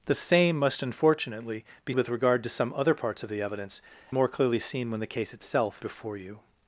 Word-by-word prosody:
The - - +2
same 175 -2 +5
must, 140 -2 +2
unfortunately, 115 -5 0 0.2
be 130 - -4
with 125 -2 +1
regard 125 0 +2
to 120 - -3
some 120 - +1
other 140 +4 +3
parts - - -5
of 115 - -9
the 105 0 -4
evidence, 100 -1 -4 0.3
more 130 -1 +2
clearly 120 -4 +1
seen 125 -3 -3
when 110 -1 -4
the 110 - -4
case - - -4
itself - - -1
before 105 -2 -9
you. 100 +2 -14
120 Hz, 205 wpm, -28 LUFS, 110-135 Hz, 0.3 s, same